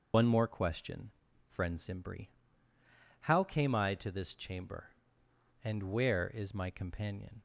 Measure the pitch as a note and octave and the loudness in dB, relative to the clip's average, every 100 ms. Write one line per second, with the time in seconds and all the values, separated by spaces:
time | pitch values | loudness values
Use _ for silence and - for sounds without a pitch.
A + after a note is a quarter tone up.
0 | _ A2+ A#2 A2+ A2+ - F2+ E2+ - E2 | _ 4 8 6 4 2 -2 0 -8 -10
1 | F#2+ _ _ _ _ - F2 E2+ - F2+ | -12 _ _ _ _ -2 -2 -2 -6 -6
2 | F#2+ F2+ G#2 _ _ _ _ _ _ - | -8 -12 -14 _ _ _ _ _ _ -20
3 | - _ - E3+ F#3+ D#3 C#3+ A#2 G2 G2 | -20 _ 2 2 2 0 2 4 2 0
4 | G#2+ F#2 F#2 - - F#2 F#2 E2+ - _ | -4 -4 -6 -8 -8 -8 -8 -12 -14 _
5 | _ _ _ _ _ _ A2+ G#2+ F#2+ G#2+ | _ _ _ _ _ _ -4 -4 0 2
6 | B2+ F#2+ F2 A2+ G2 G#2 F#2 - F#2 - | 2 2 0 -4 -6 -4 -6 -4 -8 -4
7 | G#2 G2+ G2+ A2 | -6 -6 -10 -14